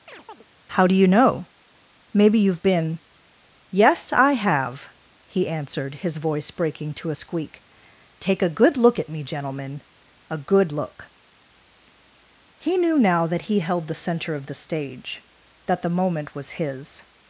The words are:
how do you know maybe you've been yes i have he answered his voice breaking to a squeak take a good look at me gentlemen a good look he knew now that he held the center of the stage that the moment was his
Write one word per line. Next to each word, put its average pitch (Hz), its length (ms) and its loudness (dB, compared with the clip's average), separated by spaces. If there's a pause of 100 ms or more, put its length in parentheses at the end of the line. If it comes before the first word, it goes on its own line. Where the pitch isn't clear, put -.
(720)
how 185 120 4
do 185 80 4
you 190 140 6
know 202 400 4 (680)
maybe 208 240 6
you've 196 240 2
been 165 380 0 (720)
yes 233 420 4
i 269 200 4
have 143 580 -2 (340)
he - 240 -2
answered 143 460 -6 (100)
his 160 120 -4
voice 151 340 -4
breaking 151 500 -4
to 175 80 -6
a 151 60 -2
squeak - 500 -8 (560)
take 190 240 0
a 175 80 2
good 262 260 4
look 240 220 4
at 170 100 -6
me 156 140 -8
gentlemen 139 600 -8 (440)
a 156 100 -6
good 185 340 2
look - 360 -8 (1500)
he 349 180 -2
knew 330 220 2
now 175 300 4
that 170 140 -2
he 208 180 0
held 170 260 -2
the 156 160 -8
center 170 320 -4
of 143 140 -8
the 147 60 -10
stage 135 680 -8 (440)
that 180 160 -2
the 175 180 0
moment 165 340 -2
was - 240 -10
his 139 460 -8 (260)